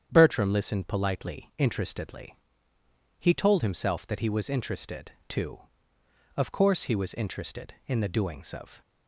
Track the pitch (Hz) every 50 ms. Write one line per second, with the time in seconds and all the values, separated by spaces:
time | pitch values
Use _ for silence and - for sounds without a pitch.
0 | _ _ 127 165 165 156 - - 104 98 101 104 98 - 110 98 90 - - 98
1 | 98 98 95 - - 87 78 - - _ _ - 147 120 - - 95 - - -
2 | 82 - - - - - - _ _ _ _ _ _ _ _ _ _ _ _ _
3 | _ _ _ _ - 180 170 - - 202 208 175 120 101 90 - - 101 90 80
4 | - - 107 - 113 110 104 107 101 - 139 131 - - - - - - - 67
5 | - - - _ _ _ - - 87 71 - - - _ _ _ _ _ _ _
6 | _ _ _ _ _ _ _ - 135 - - - 196 202 190 - - - 113 98
7 | 95 92 - - 107 95 - - 85 - - - - - - _ _ - 131 117
8 | 107 98 87 113 101 87 78 71 - - - - - - - - _ _ _ _
9 | _